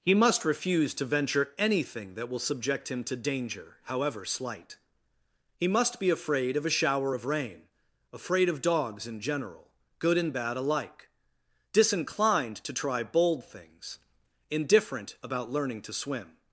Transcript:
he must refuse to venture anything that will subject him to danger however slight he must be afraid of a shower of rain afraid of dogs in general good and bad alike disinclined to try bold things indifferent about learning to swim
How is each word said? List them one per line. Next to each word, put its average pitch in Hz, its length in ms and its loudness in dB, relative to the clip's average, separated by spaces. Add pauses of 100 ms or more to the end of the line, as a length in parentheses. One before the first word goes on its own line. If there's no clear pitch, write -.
he 185 140 4
must 226 280 6
refuse 160 520 2
to 139 100 -2
venture 139 540 0
anything 123 560 0
that 117 120 -6
will 123 120 -4
subject 131 500 -2
him 123 140 -4
to 131 120 -4
danger 113 680 -6
however 127 420 -2
slight 110 520 -8 (800)
he 180 100 0
must 226 320 2
be 190 100 2
afraid 135 480 2
of 147 80 -2
a 160 60 0
shower 139 440 2
of 117 120 -4
rain 123 380 -4 (500)
afraid 180 360 2
of 147 120 -2
dogs 123 480 0
in 113 100 -8
general 110 520 -6 (280)
good 170 180 2
and 170 160 0
bad 120 240 -4
alike 135 520 -4 (640)
disinclined 170 920 2
to 135 100 -10
try 127 300 -2
bold 165 400 2
things 82 560 -16 (500)
indifferent 147 720 2
about 123 300 -6
learning 131 300 -2
to 107 120 -12
swim 113 440 -6 (160)